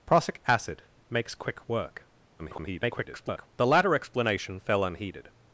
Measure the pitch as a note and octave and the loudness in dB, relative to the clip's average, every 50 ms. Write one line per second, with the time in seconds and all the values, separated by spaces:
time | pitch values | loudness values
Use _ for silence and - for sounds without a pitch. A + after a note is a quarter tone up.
0 | _ - E3+ E3+ - - - - _ - B2 A2 - - D#2 - - _ _ _ | _ 6 4 4 4 2 -8 -4 _ 2 2 2 2 -6 -10 -12 -14 _ _ _
1 | _ _ A#2 A#2 A#2 - - _ - - - - - - A#2 A2+ E2+ C2+ _ - | _ _ -2 -2 -2 -2 -8 _ -6 -6 -6 -8 -6 -4 -2 -2 -2 -4 _ -16
2 | - _ _ _ _ _ _ _ E2+ D2+ - - D#2 F2 F#2 E2+ - A#2+ - - | -18 _ _ _ _ _ _ _ -12 -10 -10 -10 -8 -8 -4 -2 -4 -4 -2 -4
3 | - - - - - - G2 - - _ _ - B2 B2 D3 F3 F#3 G3+ D#3+ C3+ | -8 -8 -10 -10 -8 -8 -8 -8 -10 _ _ 0 4 6 6 6 6 6 2 2
4 | - - - B2 A#2 A2 G2+ F#2 - - F#2+ F#2 - - G#2+ G2 G2 F#2 E2+ - | 0 -2 -2 0 2 2 0 0 -2 -8 -10 -8 -2 0 2 2 2 0 -2 -6
5 | G#2 F#2+ - C2+ - - - _ _ _ | -8 -8 -8 -12 -18 -20 -20 _ _ _